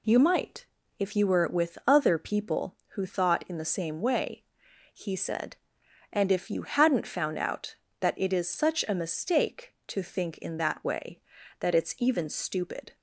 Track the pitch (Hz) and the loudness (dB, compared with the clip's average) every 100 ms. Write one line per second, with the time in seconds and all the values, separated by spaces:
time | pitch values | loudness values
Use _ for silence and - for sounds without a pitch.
0 | - 240 302 359 - - _ _ _ _ | 6 6 6 4 -2 -14 _ _ _ _
1 | 196 208 202 180 170 175 170 - - 285 | -2 2 4 4 4 0 -2 -2 4 6
2 | 220 165 - 208 208 156 - _ _ - | 6 0 0 -4 0 -2 -2 _ _ -6
3 | 190 - 180 170 - 170 160 - 165 156 | -6 0 0 0 -2 -6 -4 -4 -4 -2
4 | 226 247 - - _ _ _ _ _ - | -2 0 -4 -8 _ _ _ _ _ -10
5 | - 92 - - - - _ _ _ _ | -6 -6 -4 -6 -8 -14 _ _ _ _
6 | _ 208 196 180 - 190 165 - 311 262 | _ -2 2 2 0 -6 -4 4 4 4
7 | - 180 156 156 - - - - _ _ | 0 -4 -4 -2 -4 -4 -10 -16 _ _
8 | - - 190 185 175 - 311 320 - 185 | -2 0 0 0 -2 0 0 0 -2 -2
9 | 165 - - 330 - - - _ - - | -4 -6 0 0 0 -4 -20 _ -8 -6
10 | 175 - 175 151 170 160 160 - 151 - | -4 -4 -4 -6 -8 -2 -2 -2 -4 -4
11 | - 175 _ - - _ 180 170 - - | -6 -16 _ -20 -20 _ 0 2 0 -2
12 | 240 220 156 - - 190 175 - - _ | 0 0 -4 -6 -4 -4 -4 -8 -12 _